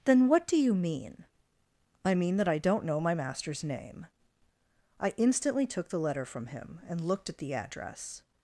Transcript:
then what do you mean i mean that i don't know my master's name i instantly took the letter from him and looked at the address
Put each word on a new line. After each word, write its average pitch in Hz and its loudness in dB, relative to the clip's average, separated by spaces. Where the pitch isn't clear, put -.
then 254 8
what 330 4
do 349 2
you 262 4
mean 175 -4
i 185 2
mean 180 2
that 202 2
i 160 2
don't 185 0
know 156 0
my 170 2
master's 143 -6
name 147 -8
i 196 0
instantly 254 2
took - -6
the 185 -2
letter 143 -2
from 127 -10
him 160 -12
and 170 -4
looked 180 -2
at - -14
the 139 -6
address - -10